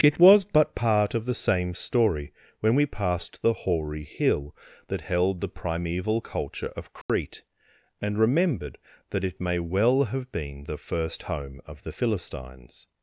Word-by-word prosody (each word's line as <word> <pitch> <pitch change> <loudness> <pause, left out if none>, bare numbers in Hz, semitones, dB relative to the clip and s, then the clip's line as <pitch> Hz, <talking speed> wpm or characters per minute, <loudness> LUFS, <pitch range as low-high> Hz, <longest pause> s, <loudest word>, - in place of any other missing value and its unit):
It 145 0 +6
was 195 +3 +10
but 155 -6 +3
part 105 -3 +2
of 115 -1 -1
the 125 0 -1
same 90 -4 +1
story 100 - +1 0.3
when 110 +2 +3
we 145 +1 +5
passed 90 -10 -3
the 115 - +4
hoary 75 -7 -2
hill 75 0 -1 0.3
that - - -4
held 90 0 0
the 100 - -2
primeval 90 +6 -2
culture - - -5
of - - -9
Crete, - - -3 0.6
and 105 0 -2
remembered 120 - +1 0.3
that 95 -1 -2
it 90 -1 -4
may 90 -1 0
well 110 +11 +3
have 130 +2 -5
been 70 -3 -6
the 75 - -5
first 80 +1 -3
home 70 -1 -6
of - - -13
the - - -7
Philistines. 65 - -4
95 Hz, 160 wpm, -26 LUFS, 80-115 Hz, 0.6 s, was